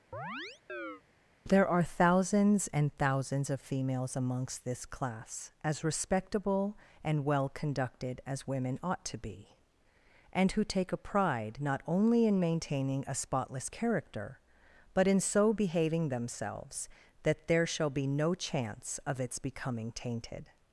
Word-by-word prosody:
There 195 -1 +8
are 175 +1 +4
thousands 190 +4 +5
and 145 0 +2
thousands 135 0 +1
of 135 -3 -2
females 130 -1 -3
amongst 125 -1 -3
this 125 -1 -5
class 125 -3 -8
as 155 +1 -1
respectable 195 +5 0 0.3
and 155 -1 +1
well 140 -1 +2
conducted 130 -3 -4
as 135 +2 -6
women 130 0 -2
ought 185 +1 -3
to - - -6
be, - - -13 0.8
and 185 0 +4
who 215 -1 +1
take 185 -2 -1
a 175 - -1
pride 145 - 0
not 135 -2 -1
only 225 +8 +5
in 205 -3 +4
maintaining 140 -5 0
a 135 - -4
spotless 130 -1 -2
character, 230 0 -3 0.5
but 190 -1 +5
in 195 0 +6
so 205 +4 +5
behaving 165 -6 +1
themselves 120 -2 -5 0.4
that 155 0 +1
there 165 0 +5
shall 155 -2 0
be 135 0 -2
no 150 +5 +2
chance 125 - -4
of 130 - -3
its 125 -1 -3
becoming 120 -4 -6
tainted. 120 -1 -8
150 Hz, 135 wpm, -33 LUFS, 130-185 Hz, 0.8 s, There